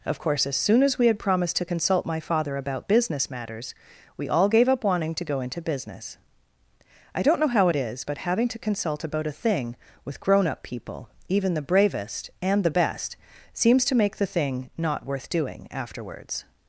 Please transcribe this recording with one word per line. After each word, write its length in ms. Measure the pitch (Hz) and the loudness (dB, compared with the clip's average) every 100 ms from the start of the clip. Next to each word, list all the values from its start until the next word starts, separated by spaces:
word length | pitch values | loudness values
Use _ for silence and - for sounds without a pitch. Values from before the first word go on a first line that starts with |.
Of 120 | - 151 | -6 -4
course 280 | 165 147 139 | -2 0 -2
as 100 | - | -2
soon 260 | - 233 | 2 4
as 140 | 277 254 | 4 4
we 100 | 240 | 2
had 120 | 214 | 4
promised 360 | 202 185 175 - | 0 0 0 -2
to 80 | |
consult 420 | 175 170 - 185 | -2 -2 2 0
my 140 | - 160 | 0 -6
Father 380 | - 160 151 139 | -2 -2 0 -4
about 300 | 139 135 - | -4 -6 2
business 420 | 220 220 147 - | 2 2 -4 -4
matters 440 | 123 110 110 - - - - - - | -6 -8 -10 -12 -16 -20 -20 -20 -8
we 120 | 147 | 0
all 200 | 156 202 | 2 4
gave 200 | 220 240 | 6 4
up 140 | 262 | 2
wanting 320 | 202 175 160 | 2 0 -2
to 80 | 165 | -4
go 160 | 160 139 | -2 -2
into 220 | 127 170 | -2 -4
business. 560 | 165 139 - 95 - - _ _ _ _ _ _ _ _ _ | -4 -4 -6 -12 -14 -18 _ _ _ _ _ _ _ _ _
I 80 | - | 0
don't 160 | 269 - | 2 2
know 80 | 302 | 2
how 220 | 240 180 | 4 4
it 80 | |
is, 280 | 151 120 127 | 2 -2 -6
but 180 | - 147 | -8 -6
having 280 | 175 185 240 | -2 0 -2
to 100 | - | -2
consult 440 | 214 202 170 151 | -4 -2 -2 -4
about 240 | 151 156 151 | -4 -2 -4
a 40 | |
thing 440 | 143 233 170 120 120 - - | -2 0 0 -2 -8 -18 -14
with 160 | - - | -12 -6
grown 260 | - 196 175 | 2 4 2
up 160 | - | -2
people, 460 | - 123 - 78 - - - | -8 -8 -8 -10 -12 -20 -2
even 240 | 196 185 | 0 2
the 80 | 165 | -2
bravest 680 | 139 185 202 131 101 - - _ | 2 4 4 0 -6 -10 -14 _
and 220 | 185 202 | 0 2
the 80 | 170 | 2
best, 460 | 165 135 98 - - - - - | 2 0 -2 -12 -14 -20 -20 -20
seems 300 | - 226 254 | 2 4 4
to 100 | - | 4
make 220 | 247 208 - | 2 2 0
the 100 | 196 | -2
thing 420 | 175 139 131 127 - | 0 0 -2 -6 -4
not 280 | 165 147 | -2 -2
worth 240 | 123 135 - | -4 -6 -2
doing 380 | 170 131 - - | -2 -2 -6 -10
afterwards. 760 | 135 120 - 104 - - - - _ | -8 -8 -8 -10 -12 -10 -12 -12 _